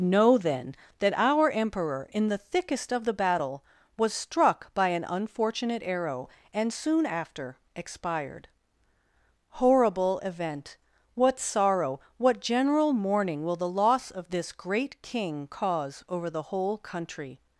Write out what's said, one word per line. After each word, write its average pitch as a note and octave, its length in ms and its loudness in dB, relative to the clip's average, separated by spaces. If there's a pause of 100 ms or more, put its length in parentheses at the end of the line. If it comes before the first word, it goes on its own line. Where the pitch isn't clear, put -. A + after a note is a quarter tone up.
Know G#3+ 380 6
then, C#3 360 -2 (220)
that G3+ 180 2
our D4 360 4
emperor, E3+ 600 -2
in G#3+ 180 0
the G#3 80 -2
thickest - 540 -4
of B3 140 -2
the A3+ 80 0
battle, E3+ 500 0 (360)
was A3 160 0
struck - 580 0
by F#3+ 140 2
an E3+ 160 0
unfortunate A3 800 -4
arrow, E3+ 480 -4 (240)
and A3 180 0
soon D#4 340 0
after D#3 540 -6 (200)
expired. E3 720 -6 (1000)
Horrible G#3 680 4
event! E3 560 -6 (380)
What B3+ 260 2
sorrow, F#3+ 640 0 (160)
what A#3 240 2
general C#4+ 500 2
mourning G3 540 0
will F3 100 0
the F3+ 160 -2
loss A3 400 2
of F3+ 200 -10
this F3 200 -4
great A3 500 -4
king D3+ 460 -4
cause D#3+ 600 -4
over E3+ 200 -4
the D#3 220 -6
whole G3 260 -2
country! D3 640 -10 (200)